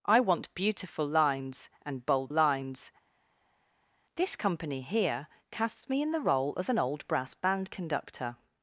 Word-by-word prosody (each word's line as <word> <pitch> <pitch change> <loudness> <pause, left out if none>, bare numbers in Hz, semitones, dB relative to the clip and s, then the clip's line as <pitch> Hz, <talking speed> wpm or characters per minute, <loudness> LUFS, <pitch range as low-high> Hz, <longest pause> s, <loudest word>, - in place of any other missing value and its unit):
I 220 +3 +8
want 190 -9 +1
beautiful 185 -5 0
lines 140 -3 +2
and 135 -4 -7
bold 135 -1 +1
lines. 140 -3 +1 1.2
This 365 +2 +3
company 160 -9 -2
here 150 - 0 0.2
casts 225 +4 -1
me 265 +2 +1
in 305 +1 0
the 325 -1 0
role 135 - +2
of 180 - -4
an 245 - +3
old 140 +3 -1
brass 130 - -1
band 190 0 0
conductor. 145 -8 -4
155 Hz, 145 wpm, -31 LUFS, 135-200 Hz, 1.2 s, I